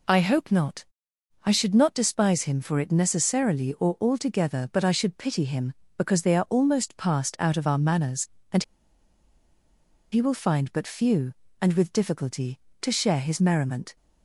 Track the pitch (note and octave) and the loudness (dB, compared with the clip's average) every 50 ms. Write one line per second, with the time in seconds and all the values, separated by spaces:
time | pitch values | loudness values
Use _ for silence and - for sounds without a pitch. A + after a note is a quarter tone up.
0 | _ - F#3+ F#3 E3+ F3+ B3+ D#4+ - - G3+ F#3 D3+ C#3 - - - _ _ _ | _ 4 4 4 4 4 2 0 2 0 0 0 0 -2 -6 -12 -20 _ _ _
1 | _ _ _ _ _ _ _ _ _ G3+ G#3 - - G3 F#3+ A3+ C#4+ D#4+ _ - | _ _ _ _ _ _ _ _ _ 0 0 2 0 2 4 4 4 4 _ -2
2 | A3+ - - - G#3 G3 F#3 D#3+ - D3 C#3 C3+ C3 - D#3 C#3+ D3 - E3 E3+ | -4 -2 0 2 2 2 2 0 0 -2 -4 -4 -2 -2 -2 -2 0 2 2 2
3 | F3+ F3 - E3+ - - - C4 C4+ A3+ D#3+ C3+ C3 C3 C#3 _ F3 F3 E3+ _ | 2 0 0 -2 -2 0 0 0 0 0 0 0 -2 -4 -4 _ -2 -2 0 _
4 | A3 A#3 C4 B3+ - C4 - G3+ E3+ D3+ - C3 B2+ B2+ - - F#3 F#3 F3 - | -2 -2 -2 -2 -4 -4 -2 0 -2 0 -2 -4 -6 -2 -2 0 0 2 0 0
5 | - G3 - - - C4+ - - D3+ C3 C#3+ C3 B2+ B2+ - - - _ _ - | -2 -4 -4 -4 -8 -4 -2 -2 -2 -2 -2 -4 -4 -4 -6 -10 -20 _ _ -6
6 | F3+ - G3+ E3 - F3+ E3+ F3 F#3 _ A3 B3 C#4 C#4+ D4 C4 - - - - | -2 0 0 0 2 2 2 2 0 _ 0 0 2 2 2 0 -2 -6 -10 -4
7 | - F#3 D#3 C3+ C3+ - - - F3 E3 D3+ E3 D3 D3+ C#3+ C#3+ D3 D#3 E3+ F3 | -2 0 0 0 -2 -4 -4 -2 -2 0 0 0 0 0 0 2 2 0 0 0
8 | D3+ B2+ C3 C3+ - - - - _ _ - - - _ _ _ _ _ _ _ | -2 -2 -4 -6 -8 -10 -12 -20 _ _ -2 -2 -2 _ _ _ _ _ _ _
9 | _ _ _ _ _ _ _ _ _ _ _ _ _ _ _ _ _ _ _ _ | _ _ _ _ _ _ _ _ _ _ _ _ _ _ _ _ _ _ _ _
10 | _ _ - A#3 A#3+ C#4 C4 - - F#3 D#3 C#3+ C3+ C3+ - D#3 - - - - | _ _ -2 0 0 0 -2 0 0 0 2 2 0 -2 -2 -6 -6 -6 -4 -2
11 | A#3 B3 A3+ D#3 B2+ B2+ - - - - - _ - F#3 E3+ F#3 F3+ E3+ - A3 | 0 2 2 2 0 -4 -8 -14 -20 -20 -8 _ 0 2 2 2 0 2 0 -2
12 | G3+ - E3 - C#3+ C3 - - C3 B2 C3+ _ _ - - _ - B3+ A3+ - | 0 0 -4 -4 -4 -6 -4 -6 -6 -6 -8 _ _ -20 -18 _ -6 -4 -4 0
13 | - A3 E3 C#3 C3+ D#3 D#3 - F#3 F3+ E3+ D#3 C#3 C3 B2 B2 - - - _ | 0 0 0 0 0 -2 0 2 2 2 2 2 0 -2 -4 -6 -8 -12 -18 _
14 | _ _ _ _ | _ _ _ _